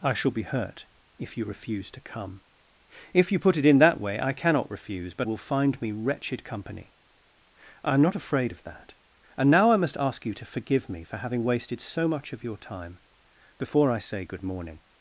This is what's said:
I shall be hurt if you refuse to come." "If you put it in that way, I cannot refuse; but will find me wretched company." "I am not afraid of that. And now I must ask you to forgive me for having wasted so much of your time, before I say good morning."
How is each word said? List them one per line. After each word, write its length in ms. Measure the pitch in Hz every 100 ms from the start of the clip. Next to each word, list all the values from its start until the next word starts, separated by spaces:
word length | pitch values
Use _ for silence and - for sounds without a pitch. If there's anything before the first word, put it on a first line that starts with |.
I 100 | 143
shall 180 | 117 139
be 120 | 117
hurt 420 | 101 131 95 - - _ _ _
if 180 | 113 -
you 80 |
refuse 460 | 104 101 - 104 98
to 100 | -
come." 400 | - - 95 95 _ _ _ _ _ - -
"If 180 | 185 180
you 60 | 196
put 200 | 196 160
it 100 | 143
in 100 | 139
that 240 | 160 -
way, 180 | 101 101
I 140 | 131
cannot 380 | 135 170 147 -
refuse; 420 | 101 - 92 90
but 140 | 87
will 140 | 113 110
find 440 | - 139 139 127
me 120 | 113
wretched 500 | 104 113 - - 123
company." 500 | - 107 101 95 - _ _ _ _ _ _ _ - -
"I 100 | -
am 80 | 135
not 140 | 160 160
afraid 340 | - 139 123
of 140 | 90
that. 300 | - - - - _ _ _ -
And 120 | 139
now 220 | 165 226
I 60 | 214
must 200 | 165 -
ask 300 | 139 - 117
you 80 |
to 200 | 101 -
forgive 360 | - - 135 -
me 140 | 87
for 140 | 82 101
having 260 | 117 120
wasted 360 | 117 120 - 120
so 280 | - - 165
much 260 | 151 -
of 100 | 120
your 140 | 117 104
time, 420 | - 95 87 90 _ _ _ _ _ _
before 320 | 135 151 143
I 80 | 113
say 260 | - 101
good 160 | 92 90
morning." 380 | 95 92 85 80 _ _